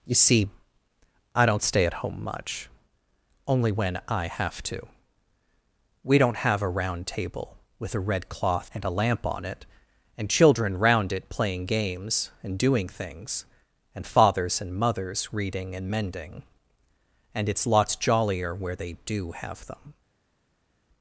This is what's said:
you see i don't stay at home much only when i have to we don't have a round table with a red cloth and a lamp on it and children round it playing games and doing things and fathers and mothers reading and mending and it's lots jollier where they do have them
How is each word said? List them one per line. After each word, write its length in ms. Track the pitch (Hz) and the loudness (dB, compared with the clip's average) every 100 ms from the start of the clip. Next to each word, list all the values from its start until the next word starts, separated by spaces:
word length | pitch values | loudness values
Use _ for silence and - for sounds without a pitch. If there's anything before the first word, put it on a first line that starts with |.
you 100 | - | 2
see 340 | 120 - 117 101 - _ _ _ _ _ _ _ | 4 6 6 2 -6 _ _ _ _ _ _ _
i 100 | 120 | 2
don't 160 | 117 104 | 4 4
stay 240 | - 104 | 2 2
at 160 | 85 - | 2 0
home 220 | 98 92 | -8 -6
much 460 | 104 - - - - - _ _ _ _ _ _ - | -8 -8 -10 -12 -14 -20 _ _ _ _ _ _ 0
only 240 | 131 117 | 2 2
when 300 | 101 95 90 - | 2 -2 -2 -4
i 200 | 104 85 | -4 -4
have 360 | - 90 - | -4 -4 -4
to 240 | - - - _ _ _ _ _ _ _ _ _ _ _ | -8 -8 -12 _ _ _ _ _ _ _ _ _ _ _
we 140 | 123 139 | 4 6
don't 200 | 123 110 | 6 2
have 260 | 127 104 | 0 0
a 60 | 98 | 0
round 360 | 92 92 87 | 0 -2 -4
table 520 | 90 - 92 - - - _ _ | -6 -6 -6 -6 -12 -14 _ _
with 160 | 107 | -6
a 60 | 110 | -2
red 280 | 95 95 - | 0 -2 -4
cloth 440 | - 98 90 - | -2 0 0 -4
and 100 | 110 | -6
a 60 | 95 | -4
lamp 360 | 87 117 113 | 0 0 0
on 200 | 82 - | -2 -4
it 220 | 92 - - - _ _ _ - | -8 -10 -16 -20 _ _ _ -8
and 100 | 107 | -4
children 500 | - 160 117 104 92 | 8 8 8 0 2
round 360 | 113 117 95 | 4 4 2
it 160 | 95 - | -4 -6
playing 380 | - 107 90 92 | -4 -2 -2 -2
games 640 | 110 101 90 101 - - _ | -2 -2 -6 -4 -4 -4 _
and 160 | 107 95 | -8 0
doing 320 | 127 123 90 | 2 2 -2
things 560 | - 90 76 117 - - _ _ _ _ | -8 -12 -10 -10 -10 -10 _ _ _ _
and 120 | 104 92 | -12 2
fathers 520 | 123 107 95 90 - | 6 6 4 -2 -4
and 160 | 92 | -4
mothers 560 | 90 120 107 92 98 - | -2 0 0 -4 -6 -6
reading 440 | 107 98 92 92 | -4 -4 -6 -8
and 180 | 92 95 | -8 -4
mending 520 | 110 98 90 82 - - _ _ _ _ _ _ _ _ | -4 -4 -6 -12 -16 -18 _ _ _ _ _ _ _ _
and 140 | 117 104 | -4 -2
it's 180 | 98 120 | -2 4
lots 300 | 107 104 - | 4 4 0
jollier 580 | - 113 107 92 87 | 2 2 2 -2 -4
where 220 | 92 90 90 | -4 -6 -6
they 160 | 90 85 | -8 -8
do 280 | - 107 87 | -6 -4 -4
have 320 | - 95 90 | -8 -10 -10
them 300 | - - 147 - _ _ _ _ _ _ _ _ _ _ | -12 -16 -16 -20 _ _ _ _ _ _ _ _ _ _